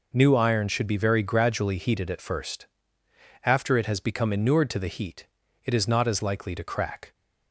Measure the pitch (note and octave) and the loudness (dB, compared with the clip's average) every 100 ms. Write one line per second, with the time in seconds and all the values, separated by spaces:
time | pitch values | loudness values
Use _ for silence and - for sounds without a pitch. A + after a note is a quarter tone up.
0 | _ B2 C#3 C3 A2+ A2 G#2 - G#2 G#2 | _ 4 6 6 4 2 0 -2 -2 0
1 | A2 A2+ G2 A2+ A#2 A2+ G2+ F#2+ - G#2 | 2 2 2 2 2 0 -2 -2 -2 -2
2 | F2+ F2 - E2 - - - _ _ _ | -2 -8 -6 -8 -6 -14 -16 _ _ _
3 | _ _ - - - C3 - B2+ G#2+ G2 | _ _ -20 -4 0 0 2 0 0 -2
4 | - - A2 G2+ A2 D#3 C#3+ G#2 F#2 - | -4 -2 -2 0 2 2 0 -2 -6 -6
5 | F#2+ - - _ _ _ - A#2+ G2 A#2 | -10 -10 -20 _ _ _ -2 -2 2 0
6 | A#2+ G2+ G#2 G2 - E2+ E2+ - E2 - | 0 -2 -4 -4 -6 -8 -6 -6 -6 -8
7 | - _ _ _ _ | -20 _ _ _ _